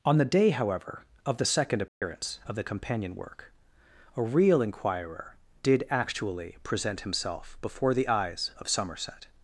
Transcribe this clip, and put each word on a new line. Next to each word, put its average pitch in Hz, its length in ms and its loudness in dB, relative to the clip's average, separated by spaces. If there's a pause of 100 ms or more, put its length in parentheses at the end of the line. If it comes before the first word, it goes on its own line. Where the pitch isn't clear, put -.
On 147 140 6
the 143 80 6
day, 190 240 6
however, 110 560 -2 (220)
of 131 100 0
the 131 80 0
second 135 340 0
appearance - 680 -6
of 107 100 -6
the 104 80 -4
companion 101 520 -4
work, - 360 -14 (640)
a 123 60 -2
real 151 400 6
inquirer 90 720 -4 (260)
did 131 280 4
actually 95 760 -2
present 104 380 -2
himself - 600 -6
before 131 320 0
the 127 140 2
eyes 98 520 -2
of - 100 -8
Somerset. - 580 -6 (160)